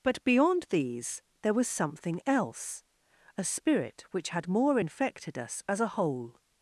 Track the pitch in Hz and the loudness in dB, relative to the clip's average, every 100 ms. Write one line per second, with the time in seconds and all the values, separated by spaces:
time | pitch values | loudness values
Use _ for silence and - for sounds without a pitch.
0 | 262 - - 247 320 359 - 175 131 120 | 0 0 4 6 6 4 0 0 0 -4
1 | - - _ _ 214 214 247 - 160 160 | -8 -10 _ _ 0 2 0 0 -2 -2
2 | 175 170 - 269 131 - - - _ _ | -6 -4 0 0 0 -6 -12 -12 _ _
3 | _ _ - - 180 - - 262 120 - | _ _ -12 -6 -4 -2 2 2 0 -8
4 | - 185 - 175 175 202 277 262 170 - | -8 -6 -4 -4 0 2 4 2 0 -2
5 | 269 - - 135 117 - - 196 226 - | -4 -4 -10 -10 -8 -8 -4 -2 -2 0
6 | 165 127 120 _ _ _ | -2 -2 -8 _ _ _